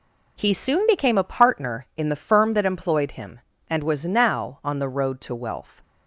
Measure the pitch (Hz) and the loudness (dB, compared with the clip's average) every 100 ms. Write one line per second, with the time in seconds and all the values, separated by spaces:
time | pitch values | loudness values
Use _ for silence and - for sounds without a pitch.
0 | _ _ _ - 208 196 - 311 440 415 | _ _ _ -4 0 0 0 2 2 2
1 | 262 220 185 - 247 - 131 117 - - | 2 0 -2 4 4 4 -6 -6 -8 -4
2 | 151 147 - 214 220 214 190 185 - 156 | -2 -2 2 4 4 2 0 -2 0 0
3 | 143 - 101 117 _ _ _ 160 147 147 | -2 -8 -14 -16 _ _ _ -4 -2 -2
4 | 170 214 240 127 107 135 147 143 139 131 | -2 0 2 0 -6 -6 -6 -4 -4 -2
5 | 135 131 - 120 117 78 - - _ _ | -2 -4 -8 -6 -6 -8 -10 -20 _ _